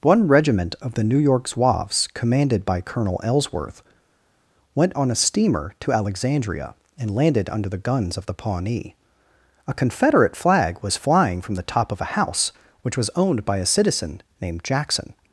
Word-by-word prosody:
One 185 Hz, +7 st, +6 dB
regiment 140 Hz, -, +4 dB
of 125 Hz, -4 st, -8 dB
the 115 Hz, -, 0 dB
New 120 Hz, +6 st, +3 dB
York 135 Hz, -3 st, +3 dB
Zouaves, 120 Hz, -4 st, +1 dB
commanded 120 Hz, -4 st, +1 dB
by 90 Hz, -1 st, -1 dB
Colonel 95 Hz, -3 st, -4 dB
Ellsworth, 140 Hz, +5 st, -2 dB, 0.9 s
went 175 Hz, +4 st, +2 dB
on 135 Hz, -3 st, +1 dB
a -, -, -3 dB
steamer 170 Hz, -, +2 dB
to -, -, -2 dB
Alexandria 110 Hz, -, -2 dB, 0.2 s
and 105 Hz, -4 st, -5 dB
landed 130 Hz, -, +2 dB
under 105 Hz, -2 st, -4 dB
the 95 Hz, 0 st, -8 dB
guns 120 Hz, -8 st, -1 dB
of 95 Hz, -, -8 dB
the 110 Hz, -, -7 dB
Pawnee. 105 Hz, +2 st, -6 dB, 0.7 s
A -, -, -3 dB
Confederate -, -, +3 dB
flag -, -, +2 dB
was -, -, 0 dB
flying 90 Hz, 0 st, +2 dB
from 95 Hz, +2 st, -7 dB
the 90 Hz, -1 st, -8 dB
top -, -, -1 dB
of -, -, -6 dB
a -, -, -5 dB
house -, -, +1 dB, 0.3 s
which -, -, -4 dB
was 115 Hz, -5 st, 0 dB
owned 175 Hz, -, +1 dB
by 100 Hz, -1 st, -1 dB
a 90 Hz, -, -4 dB
citizen 190 Hz, -, +1 dB, 0.2 s
named 85 Hz, -2 st, -7 dB
Jackson. 135 Hz, +6 st, -2 dB
115 Hz, 170 wpm, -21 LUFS, 95-140 Hz, 0.9 s, One